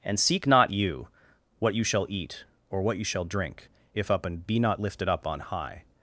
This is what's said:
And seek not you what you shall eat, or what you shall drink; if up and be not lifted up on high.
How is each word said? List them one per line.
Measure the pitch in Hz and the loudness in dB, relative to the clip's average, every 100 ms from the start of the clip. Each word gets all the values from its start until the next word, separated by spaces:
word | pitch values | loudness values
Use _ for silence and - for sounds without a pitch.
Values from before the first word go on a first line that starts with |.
And | - 104 | 0 0
seek | - 190 139 | 2 2 6
not | 131 - | 6 6
you | 98 95 69 - _ - _ _ _ | 2 0 -2 -10 _ -20 _ _ _
what | 113 | 0
you | 104 | 2
shall | 110 107 - | 0 0 0
eat, | 98 76 - - _ _ | -6 -8 -12 -18 _ _
or | 98 | -2
what | 101 98 | -2 -2
you | |
shall | 104 95 | -4 -4
drink; | 87 101 80 - - _ _ | -4 -4 -4 -8 -20 _ _
if | 107 101 | -6 0
up | 98 | 0
and | 90 85 | 0 -6
be | 87 113 | -2 2
not | 117 98 | 2 2
lifted | 104 - 92 | -2 -2 0
up | 85 82 | 0 -2
on | 73 | -8
high. | - 90 71 82 - _ | -6 -8 -8 -12 -20 _